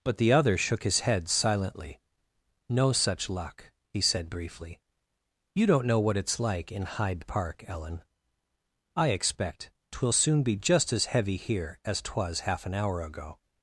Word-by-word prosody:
But 125 Hz, -3 st, -2 dB
the 115 Hz, +1 st, +5 dB
other 130 Hz, -, +5 dB
shook 110 Hz, +5 st, 0 dB
his 100 Hz, -3 st, +3 dB
head 95 Hz, -9 st, 0 dB
silently. 100 Hz, -4 st, 0 dB, 0.7 s
"No 130 Hz, +2 st, +3 dB
such 100 Hz, -6 st, +1 dB
luck!" 90 Hz, -3 st, -9 dB, 0.2 s
he 100 Hz, -, -5 dB
said 85 Hz, -3 st, +3 dB
briefly. 85 Hz, -1 st, -11 dB, 0.7 s
"You 215 Hz, +4 st, +3 dB
don't 160 Hz, -, +4 dB
know 115 Hz, -2 st, +3 dB
what 105 Hz, -1 st, +1 dB
it's 95 Hz, +3 st, -1 dB
like 105 Hz, -6 st, -3 dB
in 100 Hz, -3 st, -6 dB
Hyde 95 Hz, -3 st, -5 dB
Park, -, -, -5 dB
Ellen. 85 Hz, +1 st, -10 dB, 0.9 s
I -, -, +3 dB
expect -, -, -2 dB, 0.2 s
'twill 120 Hz, -2 st, -1 dB
soon 150 Hz, +4 st, +5 dB
be 115 Hz, -5 st, 0 dB
just 130 Hz, -, +3 dB
as 110 Hz, -, +2 dB
heavy 100 Hz, -6 st, 0 dB
here 90 Hz, -4 st, -5 dB
as -, -, -2 dB
'twas 85 Hz, -1 st, -4 dB
half -, -, -4 dB
an 95 Hz, -, -6 dB
hour 100 Hz, -4 st, -2 dB
ago!" 80 Hz, -2 st, -13 dB
100 Hz, 165 wpm, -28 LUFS, 90-120 Hz, 0.9 s, the